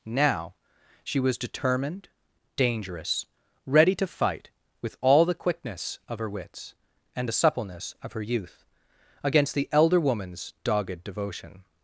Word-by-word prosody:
Now 115 - +1 0.5
she 140 - -1
was 130 -2 +1
determined, 135 - -2 0.5
dangerous, 110 - -1 0.4
ready 155 +7 +7
to 190 +1 -1
fight - - -2 0.3
with - - -6
all 140 +5 +7
the 180 0 0
quickness 115 - -4
of 115 - -6
her 110 -1 -4
wits 100 -3 -10 0.4
and 125 -1 -3
the 115 - -2
suppleness 110 - +1
of - - -10
her 110 - -4
youth 105 -5 -4 0.6
against 145 0 +4
the 140 -1 -1
elder 165 +4 +6
woman's 100 - -3
dogged 95 -4 -1
devotion. 100 -1 -8
120 Hz, 135 wpm, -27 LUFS, 100-145 Hz, 0.6 s, ready